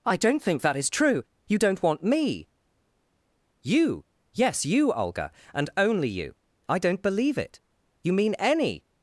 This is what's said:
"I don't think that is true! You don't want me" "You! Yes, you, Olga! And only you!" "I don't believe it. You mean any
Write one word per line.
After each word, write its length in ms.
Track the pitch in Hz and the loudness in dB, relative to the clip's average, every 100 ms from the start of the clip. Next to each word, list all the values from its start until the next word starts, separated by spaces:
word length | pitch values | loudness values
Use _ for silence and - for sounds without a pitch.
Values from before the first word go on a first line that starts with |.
"I 120 | - 185 | 0 2
don't 240 | 220 285 | 2 2
think 200 | - 151 | 0 0
that 160 | 151 139 | 0 0
is 120 | 135 | -4
true! 340 | - 302 180 - _ _ | 0 2 2 -4 _ _
You 120 | 208 | 2
don't 240 | 208 190 | 2 2
want 200 | 170 156 | 0 0
me" 440 | 190 311 277 95 76 _ _ _ _ _ _ _ _ _ _ _ | 0 0 0 -4 -10 _ _ _ _ _ _ _ _ _ _ _
"You! 400 | 127 269 311 82 - _ _ | 0 2 2 -2 -10 _ _
Yes, 320 | - 247 - | 0 0 0
you, 260 | 135 240 294 | 0 2 2
Olga! 400 | 117 92 87 76 - - | 0 -2 -4 -8 -10 -8
And 160 | - 143 - | -4 -4 0
only 320 | 202 208 131 | 0 2 -2
you!" 240 | 92 71 - _ _ - | -4 -8 -12 _ _ -4
"I 100 | 175 | 0
don't 240 | 180 180 | 0 0
believe 340 | 196 196 277 247 | -2 0 0 -2
it. 220 | - - _ _ _ _ | -6 -12 _ _ _ _
You 80 | 170 | -2
mean 220 | 190 214 - | 0 0 0
any 460 | 220 320 208 82 _ _ | 0 0 -2 -4 _ _